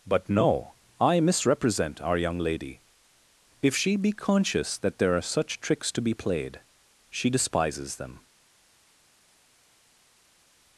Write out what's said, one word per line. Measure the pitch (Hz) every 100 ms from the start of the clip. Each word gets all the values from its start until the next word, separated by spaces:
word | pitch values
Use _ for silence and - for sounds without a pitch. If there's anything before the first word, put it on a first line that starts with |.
But | - 95 -
no; | 101 160 73 60 - _ _
I | 131 175
misrepresent | 160 180 120 147 127 101 80 73
our | 73 87
young | 85 87
lady. | 82 80 67 65 _ _ _ _ _ _ _ _
If | 139 -
she | 190 202
be | 208
conscious | 208 - 196 196 80 73 -
that | 98 -
there | 95 87
are | -
such | - 156 -
tricks | - 156 -
to | -
be | 117
played, | 110 104 82 65 65 _ _ _ _ _
she | - 127
despises | 127 - 85 80 71 69 -
them. | 65 64 _ _ _ _ _ _ _ _ _ _ _ _ _ _ _ _ _ _ _ _ _ _ _ _ _